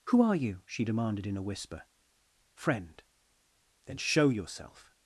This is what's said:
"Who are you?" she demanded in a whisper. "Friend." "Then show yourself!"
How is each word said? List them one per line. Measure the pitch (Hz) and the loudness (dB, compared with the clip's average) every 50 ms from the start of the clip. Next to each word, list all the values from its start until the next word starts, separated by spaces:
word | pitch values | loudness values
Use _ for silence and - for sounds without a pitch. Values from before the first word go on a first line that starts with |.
| _ | _
"Who | - - 240 240 | 4 6 6 6
are | 220 202 | 6 4
you?" | 160 131 110 95 92 _ | 2 0 -2 -4 -6 _
she | - - - 113 | -10 -4 -2 0
demanded | 113 110 117 117 110 104 101 95 | 0 0 0 0 0 -2 -2 -4
in | 104 98 | -4 -4
a | 98 95 | -4 -4
whisper. | 101 95 - - - 85 82 - _ _ _ _ _ _ _ _ _ _ _ _ _ _ | -6 -6 -8 -10 -12 -12 -14 -14 _ _ _ _ _ _ _ _ _ _ _ _ _ _
"Friend." | - - 170 135 104 87 80 78 - _ _ _ _ _ _ _ _ _ _ _ _ _ _ _ _ _ | -4 -2 -2 -2 -2 -6 -12 -18 -20 _ _ _ _ _ _ _ _ _ _ _ _ _ _ _ _ _
"Then | - - | -14 -10
show | - - - - 160 147 143 | -6 -4 0 2 4 4 4
yourself!" | 120 107 85 - - - - - _ - - _ _ _ _ | 2 0 -4 -8 -12 -14 -16 -18 _ -20 -20 _ _ _ _